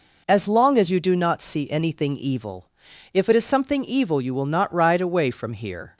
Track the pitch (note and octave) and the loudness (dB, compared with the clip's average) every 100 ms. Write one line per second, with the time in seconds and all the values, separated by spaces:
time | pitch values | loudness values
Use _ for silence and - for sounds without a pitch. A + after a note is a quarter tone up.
0 | _ _ - G3+ G3+ A3 C4 C4 E3+ F#3 | _ _ 2 2 4 4 4 4 2 2
1 | F3+ F3+ E3+ D#3+ - D#3 C#3+ D3+ E3 - | 2 2 0 -2 -4 -6 -2 -2 -2 -2
2 | C#3+ C#3 C#3 B2+ A2 F#2 _ _ - - | -4 -2 -4 -4 -6 -12 _ _ -20 -20
3 | - F#3+ G3 A3+ A3 C4+ C4+ C#4+ C3 C4 | -4 -2 2 2 2 -2 0 -4 -2 -2
4 | G#3+ C#3+ B2+ B2+ C#3 E3 G3+ F3 E3 F3 | 0 0 -2 -4 -2 -2 -2 2 2 2
5 | F3+ F3 C#3 - A#2 G#2+ A2 F2 D#2 | 0 0 0 -2 -8 -8 -8 -8 -12